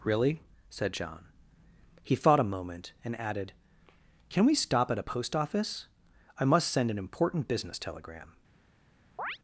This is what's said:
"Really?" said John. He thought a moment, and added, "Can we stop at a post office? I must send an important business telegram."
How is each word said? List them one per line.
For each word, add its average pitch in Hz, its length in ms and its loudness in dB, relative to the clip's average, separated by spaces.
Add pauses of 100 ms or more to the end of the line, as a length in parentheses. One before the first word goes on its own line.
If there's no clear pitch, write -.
"Really?" 120 380 2 (280)
said 98 240 -2
John. 80 320 -8 (760)
He - 140 0
thought 147 240 6
a 101 160 0
moment, 90 380 -10 (100)
and 117 160 -6
added, 101 340 -6 (760)
"Can 190 160 4
we 302 100 6
stop 123 340 2
at 113 100 0
a - 40 -4
post - 340 -6
office? 202 520 -4 (500)
I 135 80 0
must 156 260 4
send 120 180 2
an 104 80 -2
important 156 520 -2
business 95 280 -4
telegram." 80 600 -12 (1080)